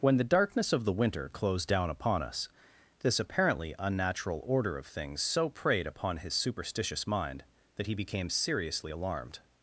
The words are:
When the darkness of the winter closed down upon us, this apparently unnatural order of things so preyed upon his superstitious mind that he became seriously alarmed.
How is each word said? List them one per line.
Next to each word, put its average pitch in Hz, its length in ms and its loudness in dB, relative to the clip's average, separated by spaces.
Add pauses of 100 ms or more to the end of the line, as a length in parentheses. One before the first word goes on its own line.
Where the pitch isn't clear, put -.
When 135 160 6
the 127 60 4
darkness 196 500 4
of 127 100 2
the 104 80 4
winter 90 380 0
closed 95 380 0
down 90 240 2
upon 90 320 0
us, - 260 -6 (520)
this 120 180 2
apparently 107 580 0
unnatural 92 640 0
order 120 320 2
of 69 120 -8
things 73 340 -6
so 165 260 2
preyed 117 380 0
upon 85 320 -2
his 80 160 -8
superstitious - 720 -2
mind 82 380 -2 (320)
that 104 100 -4
he 110 80 -2
became 98 340 -2
seriously 82 680 -2
alarmed. 78 500 -6 (220)